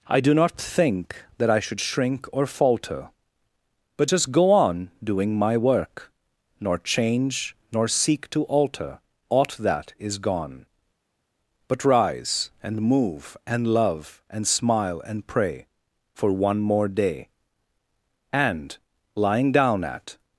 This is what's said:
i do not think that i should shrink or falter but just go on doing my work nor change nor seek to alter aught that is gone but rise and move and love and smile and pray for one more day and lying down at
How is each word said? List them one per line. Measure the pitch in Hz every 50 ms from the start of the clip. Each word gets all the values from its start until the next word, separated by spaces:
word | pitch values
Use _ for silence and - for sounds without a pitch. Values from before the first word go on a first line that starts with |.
| _
i | - - 135
do | 127 143 147
not | 156 165 175 - -
think | - - - - 175 139 98 92 87 _ - - - _ _
that | - 120 113
i | 110 107
should | - - 110 104
shrink | - - - 147 127 127 135 127 - - -
or | 135 143
falter | 135 - - 151 131 120 107 - - 80 69 - - _ _ _ _ _ _ _ _ _ _ _ _ _ _ _ _ _
but | - 147
just | 139 180 180 - -
go | 127 165 180 190
on | 202 202 143 98 85 87 92 92 _ _
doing | 113 107 101 95 98 107 107
my | 104 104 110 117
work | 117 113 131 127 104 80 _ _ - - - _ _ _ _ _ _ _ _ _ _
nor | 104 98 87 85
change | _ - - - 117 113 117 123 131 135 127 - - - - _ _ _
nor | - 113 113 110
seek | - - - - 151 - - -
to | - 156 151
alter | - 139 147 147 135 - - 80 69 - - _ _ _ _ _ _
aught | 120 131 135 - - -
that | 107 101 78 73 - - - _
is | 104 104 101 101
gone | 98 107 92 85 78 69 65 64 - _ _ _ _ _ _ _ _ _ _ _ _ _ _ _ _ _ _ _ _
but | _ 139 123 -
rise | 139 131 120 107 87 69 62 60 - - - - - _ _
and | - 101 110 107
move | 107 113 131 139 123 95 78 71 - - - - _
and | - 117 120 117
love | 113 110 113 113 101 85 78 76 - - _ _ _
and | 98 107 107
smile | - - - 120 117 113 110 101 92 87 80
and | - - 107 107 -
pray | - - 123 104 87 71 65 65 _ _ _ _ _ _ _ _ _
for | _ - - 104
one | 95 95 95 101 101 107
more | 104 107 104 104 104 101
day | 95 107 101 92 78 65 - _ _ _ _ _ _ _ _ _ _ _ _ _ _ _ _ _ _ _ _ _
and | - 139 143 120 90 78 71 65 - - _ _ _ _ _ _ _
lying | 104 104 98 104 117 135 139
down | 127 143 135 127 110 95
at | 85 71 62 62 _ - - _ _ _ _